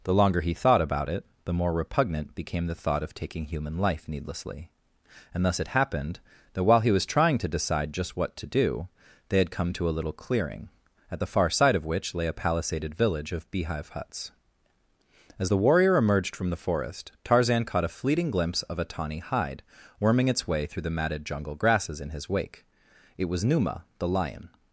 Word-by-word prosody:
The 90 - +1
longer 95 -3 +5
he 85 0 -2
thought - - +6
about - - -2
it, - - -4 0.2
the 90 - -3
more 85 0 +1
repugnant 80 -2 -1
became 85 0 -4
the 85 - -4
thought - - -1
of - - -8
taking 80 -2 -7
human 75 0 -6
life 95 -4 0
needlessly; 75 +1 -9 0.6
and 90 +1 -1
thus 90 -1 +1
it - - -2
happened 85 - 0 0.3
that 95 - -1
while 115 +4 +8
he 115 +1 +2
was 95 -3 +4
trying 155 -2 +4
to 115 - -3
decide 75 0 -1
just 90 +1 -5
what - - -2
to - - -9
do, 85 - +1 0.4
they 95 - +2
had 95 -3 +3
come 90 0 -2
to 85 -2 -2
a 80 - +1
little 80 0 -3
clearing, - - -4 0.4
at - - -7
the - - -2
far - - +3
side - - +6
of - - -1
which - - -3
lay 85 -1 -1
a 80 - -1
palisaded 80 -2 -2
village 80 -7 0
of 85 0 -7
beehive 80 -5 -5
huts. - - -9 1.1
As 95 - -2
the 100 +1 +2
warrior 180 +6 +7
emerged 100 -5 +3
from 90 -1 -3
the 85 - -3
forest, - - -4
Tarzan 120 -1 +5
caught 90 -6 0
a 85 - -5
fleeting 155 +5 0
glimpse 90 -2 0
of - - -7
a - - +1
tawny 80 0 -6
hide 85 - -3 0.4
worming 120 +5 +4
its 125 - +1
way 75 -3 0
through - - -8
the 85 - -2
matted 80 -2 -3
jungle 75 0 -6
grasses 95 -3 +2
in 70 0 -8
his 75 -2 -9
wake, - - -4 0.5
it 95 - -2
was 90 +3 -2
Numa, 155 +7 +1 0.2
the 85 - -1
lion. 90 -4 -3
85 Hz, 205 wpm, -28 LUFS, 80-100 Hz, 1.1 s, while